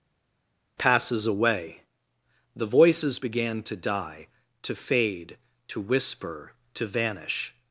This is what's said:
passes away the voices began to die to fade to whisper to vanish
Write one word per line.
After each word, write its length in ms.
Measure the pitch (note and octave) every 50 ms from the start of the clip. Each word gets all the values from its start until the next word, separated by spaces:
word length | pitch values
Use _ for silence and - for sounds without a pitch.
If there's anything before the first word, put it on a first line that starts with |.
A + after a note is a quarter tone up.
| _ _ _ _ _ _ _ _ _ _ _ _ _ _ _ -
passes 480 | - C3 B2 A#2+ - - A#2+ A2 G#2
away 540 | A2+ G2+ G2+ A2+ A#2 A2 F#2 E2 D#2+ - - _ _ _ _ _ _ _ _ _ _ _ _ _ _ _
the 120 | A2+ A#2
voices 520 | G#2 A#2 C#3 E3 F3 D#3+ - - C#3+ B2+
began 460 | - - A#2 A2 A#2+ A#2 A#2 A2+ A2
to 140 | G#2+ - A2
die 500 | F#2 E2+ A2+ G2+ G2+ F2 D#2 D#2 D#2 D#2+ _ _ _ _ _ _ _
to 120 | - - A#2
fade 640 | - - - C#3 B2 A#2 G#2+ F#2+ E2+ E2+ E2 - _ _ _ _ _ _ -
to 120 | - A2+
whisper 720 | G2 G2 B2+ C3+ - - - - - F2 D#2+ D2+ D2+ D#2 - _ _ _ _
to 100 | - A#2+
vanish 720 | G#2 G2 A#2 A2+ A2+ G#2 E2+ D#2+ - - - - - _ _ _ _